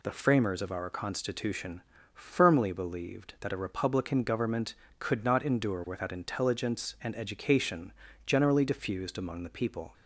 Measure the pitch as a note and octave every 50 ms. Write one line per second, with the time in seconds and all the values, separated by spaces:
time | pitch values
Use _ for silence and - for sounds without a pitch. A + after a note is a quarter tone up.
0 | - G#2 - - - C#3 C#3 C#3 A2+ G2+ F#2 F2+ G2+ F2 F#2 F2+ F2+ F2 - -
1 | - G2+ F#2+ - - - F2+ - - G#2+ F#2+ - - F#2 E2+ F2+ - _ _ -
2 | - _ _ - - - - - F3+ F3+ E3 C3+ A2 F#2+ F2+ F#2+ F#2 F2 F2 F2
3 | F2 F#2 F#2+ G2 G2 - - _ - G2+ G2+ F#2 F#2+ F#2+ - - - C3 C3 C3+
4 | B2 - C#3 C3 A#2 A#2 A2+ A2 A#2 A2+ A2+ A#2 A2 - - - - - - _
5 | - - C3 A2+ G#2 B2 B2+ C3 C#3+ D3+ B2+ A2+ G#2+ G#2 F#2+ F2+ F2 F2+ F2+ -
6 | G2 F#2 F#2 F#2 F2+ - - - B2+ B2+ A#2+ A#2 C3 A#2+ A#2+ - - - - -
7 | - A#2 A2+ A2+ A2+ G2+ G#2+ - - - C#3+ B2+ - - F#2+ E2 F2 F#2+ - -
8 | - - - - - - - C3+ C#3+ C#3+ C#3+ C#3+ C#3+ C3 C#3 - - - G2+ F#2
9 | F#2 F2+ - - F#2 E2+ E2 E2+ F2 - - - B2 A2 - E2+ E2 - - _
10 | _